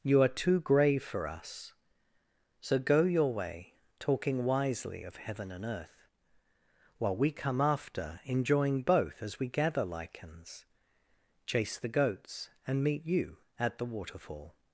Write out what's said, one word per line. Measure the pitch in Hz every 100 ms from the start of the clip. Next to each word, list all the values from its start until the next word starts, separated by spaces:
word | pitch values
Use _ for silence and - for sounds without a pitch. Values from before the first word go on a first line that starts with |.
You | 139 139
are | 131
too | - 175 185
grave | 156 143 147 139
for | - 101 78
us, | 82 - - - _ _ _ _ _ _ _ _ _
so | - 135
go | 127 147
your | 180 170 139
way, | 110 87 82 92 _ _ _
talking | - 135 - 131
wisely | 123 131 139 120 92 90
of | 87 -
heaven | - 104 98
and | 90 113
earth, | 101 78 _ _ _ _ _ _ _ _ _ _ _
while | 107 95
we | 147
come | - 139 127
after, | 143 143 - - 78 82
enjoying | - 131 127 143 139 135
both | 131 180 82 -
as | 107 -
we | 127
gather | - 156 151
lichens, | 95 85 82 - 82 80 85 - _ _ _ _ _ _ _ _ -
chase | 120 107 -
the | 117
goats, | 143 135 95 - - - _ -
and | 135
meet | 143 147 160
you | 180 85 78 _ -
at | 120 -
the |
waterfall. | 123 110 104 - - 76 78 _ _